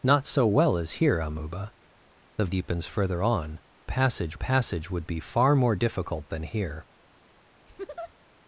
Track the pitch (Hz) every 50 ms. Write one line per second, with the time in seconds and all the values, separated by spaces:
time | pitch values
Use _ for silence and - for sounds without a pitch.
0 | - 127 143 143 - - - 147 123 107 101 131 170 151 95 87 82 - - -
1 | 165 151 98 82 80 78 76 76 78 78 85 95 101 104 - _ _ _ _ _
2 | _ _ _ _ _ _ _ - 104 87 92 92 - - 87 87 - - - 104
3 | 98 90 90 85 95 113 117 87 78 78 78 80 _ _ _ _ _ - - 131
4 | 131 131 - - 90 78 - - - - 131 131 131 - - 80 78 - 92 87
5 | 82 - 85 80 - - - 120 123 139 147 135 127 120 110 90 117 113 - -
6 | 87 - 87 80 73 - 82 80 80 78 - 107 98 78 73 80 - _ _ _
7 | _ _ _ _ _ _ _ _ _ _ _ _ _ - - - 392 - 605 -
8 | 659 659 _ _ _ _ _ _ _